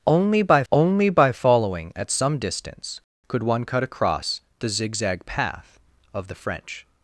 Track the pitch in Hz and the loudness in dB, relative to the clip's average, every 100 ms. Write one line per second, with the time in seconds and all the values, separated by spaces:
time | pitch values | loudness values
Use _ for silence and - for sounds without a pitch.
0 | - 160 202 214 202 151 127 143 170 196 | 4 2 4 0 4 4 4 4 4 4
1 | 202 175 135 - 131 123 104 87 82 - | 2 4 2 2 4 4 2 -4 -8 -10
2 | 101 - 135 147 98 - - - - - | -6 -2 0 0 -4 -6 -10 -16 -16 -16
3 | _ _ _ 123 113 117 120 127 127 - | _ _ _ -4 0 -2 -2 -4 -4 0
4 | 98 76 - - _ _ 117 101 110 107 | 0 0 -4 -8 _ _ -6 -4 -6 -4
5 | 104 92 - - 113 - - _ _ _ | -4 -4 -6 -4 -4 -6 -18 _ _ _
6 | _ 101 95 - - 85 - - _ _ | _ -10 -10 -10 -8 -8 -10 -18 _ _